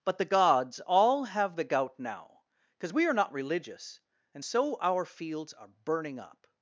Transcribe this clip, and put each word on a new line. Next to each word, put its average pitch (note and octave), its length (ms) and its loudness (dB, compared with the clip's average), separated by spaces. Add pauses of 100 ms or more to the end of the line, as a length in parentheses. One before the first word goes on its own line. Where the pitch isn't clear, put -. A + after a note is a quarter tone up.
But F#3 120 -2
the F#3+ 80 0
gods D3 600 4
all A#3 400 4
have G3 300 -2
the E3 80 -2
gout C3+ 340 0
now, G#2 440 -10 (360)
because F3 160 -10
we D#4+ 140 2
are D#4 60 0
not G#3 200 0
religious; C#3 680 -6 (340)
and C#3+ 120 -12
so C4+ 380 -2
our F3+ 240 0
fields D#3 480 -10
are G#2 180 -20 (120)
burning D#3 340 -2
up!" - 300 -18 (140)